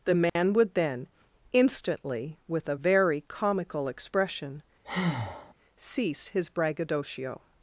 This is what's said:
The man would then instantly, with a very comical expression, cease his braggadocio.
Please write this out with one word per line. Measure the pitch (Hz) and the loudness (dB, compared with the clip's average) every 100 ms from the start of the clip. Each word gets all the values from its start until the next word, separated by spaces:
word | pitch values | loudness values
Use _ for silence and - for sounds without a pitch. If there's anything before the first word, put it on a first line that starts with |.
The | - | 2
man | 175 170 175 185 | 4 4 2 2
would | 208 220 | 4 2
then | - 160 123 135 _ _ _ _ | 2 0 -2 -10 _ _ _ _
instantly, | 247 254 - - 156 139 123 143 156 - | 4 4 2 -4 -4 -4 -6 -6 -12 -4
with | 165 - | -4 -2
a | |
very | 143 165 196 185 147 | 0 4 6 4 2
comical | _ - 208 196 170 151 139 | _ -2 0 0 -2 -4 -4
expression, | 123 - 196 190 - 143 143 _ _ - 180 180 131 101 90 - _ _ | -6 -4 -2 0 -4 -10 -12 _ _ -6 -2 0 -2 -6 -10 -18 _ _
cease | _ - - 208 - - | _ -8 -2 -2 -4 -4
his | 190 170 | -4 -2
braggadocio. | - 156 151 160 147 143 - 131 - _ _ | -2 -2 -2 -2 -2 -4 -8 -10 -10 _ _